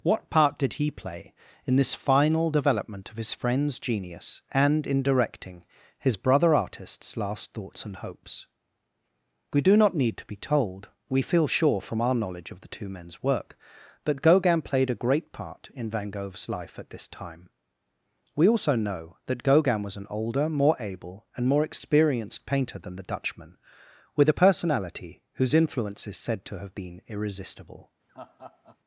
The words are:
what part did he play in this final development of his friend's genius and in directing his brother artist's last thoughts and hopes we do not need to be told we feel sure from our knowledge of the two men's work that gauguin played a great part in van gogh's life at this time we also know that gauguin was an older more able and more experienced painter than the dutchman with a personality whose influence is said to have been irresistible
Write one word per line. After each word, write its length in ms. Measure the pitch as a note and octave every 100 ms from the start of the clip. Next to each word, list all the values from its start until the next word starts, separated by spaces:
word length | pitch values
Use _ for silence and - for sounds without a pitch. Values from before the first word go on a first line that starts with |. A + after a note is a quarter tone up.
what 280 | D#3 G#3+ _
part 260 | D#3+ D3 C#3
did 160 | C3
he 160 | - D3
play 440 | - F#2 E2+ - _ - _
in 100 | -
this 180 | C3 C3
final 560 | - - C3+ D3+ D#3+ E3
development 600 | D3 C#3 A2+ - G2 -
of 60 | A2
his 180 | A2
friend's 440 | - B2 C3 D3 C3
genius 640 | - G#2+ F2+ E2+ - - _
and 360 | C3+ C#3+ D3+ C#3
in 160 | C#3
directing 640 | C3 C3 A#2 - F#2 F2+ _ _ _ _
his 180 | C3+ A2
brother 380 | B2+ C#3 E3
artist's 600 | C#3+ F#2 - F#2+ - -
last 380 | - G2+ G#2+ -
thoughts 320 | A2+ F#2+ -
and 120 | G#2+ F#2+
hopes 500 | G#2 F2+ - - - _ _ _ _ _ _ _ _ _ _
we 80 | C#3+
do 160 | C#3 G#3+
not 180 | G#3
need 220 | D3 A#2+ G2
to 80 |
be 100 | -
told 540 | G#2 - D3 G#2 F#2+ - _ _
we 140 | C3
feel 240 | C3+ E3+
sure 360 | D3+ - D#3 G2+
from 200 | - A2+
our 140 | A#2+
knowledge 340 | B2 G2 F2+ E2+
of 120 | F#2
the 60 | -
two 220 | - G2+
men's 320 | F#2+ F2 -
work 340 | C3+ B2 - - - - - _
that 180 | - C#3
gauguin 400 | D#3+ F#3 F3+ E3+
played 260 | - C3 B2+
a 140 | A#2
great 280 | A#2+ D3 -
part 380 | - F2 - -
in 140 | C3+ A2+
van 200 | G#2+ G#2
gogh's 400 | G2+ G2 F#2 -
life 300 | G2 F2 -
at 100 | -
this 180 | F2+ -
time 440 | - F2+ E2 F2+ _ _ _ _ _ _ _ _
we 140 | - F3+
also 260 | A#3 -
know 420 | B2 G#2 F2+ E2 - -
that 160 | B2
gauguin 400 | C3+ D3 C#3 G#2+
was 140 | G2+ F#2+
an 100 | G2
older 400 | G#2+ A2+ A#2 D#3
more 260 | D3+ C#3+ -
able 480 | G#2+ F#2 F2 G2 _
and 120 | - B2+
more 160 | C#3+
experienced 840 | D#3 - - D3+ D#3 B2 G#2+ - -
painter 320 | C#3 B2+ F#2+
than 160 | F2+
the 80 | F#2
dutchman 540 | F2+ G2 - - D#2+ F#2 _ - - - _
with 140 | - C#3
a 140 | -
personality 840 | F#3+ - E3+ B2+ F2+ - E2+ - _
whose 220 | - C3
influence 520 | D#3 E3 - G#2 G2+ -
is 80 |
said 300 | F#2+ - G#2+
to 140 | - F#2
have 180 | F#2+
been 260 | - F#2 F2+ -
irresistible 840 | G#2+ G#2 F#2 F#2 - D#2+ - - _ _ - - _ C3 _ - -